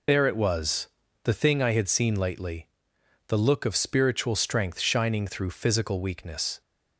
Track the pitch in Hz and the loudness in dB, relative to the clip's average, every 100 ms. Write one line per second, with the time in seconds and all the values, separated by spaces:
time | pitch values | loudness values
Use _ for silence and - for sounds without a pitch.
0 | - 143 139 107 101 85 78 - - _ | 4 4 4 2 0 0 -2 -6 -8 _
1 | _ _ - 110 151 143 123 113 104 - | _ _ -2 2 2 2 2 2 0 0
2 | 117 104 92 - 90 82 - _ _ _ | 2 2 -2 -4 -6 -8 -12 _ _ _
3 | _ _ - 107 113 143 117 - - 135 | _ _ -2 2 4 2 0 -2 0 2
4 | 131 - 127 107 - 120 95 - - 120 | 2 0 -2 -2 -2 -2 -2 -4 -2 0
5 | 113 107 101 - 92 - 120 110 104 92 | 0 -2 -4 -4 -6 -2 0 0 -2 -4
6 | 95 90 85 78 - - _ _ _ | -4 -6 -10 -8 -8 -8 _ _ _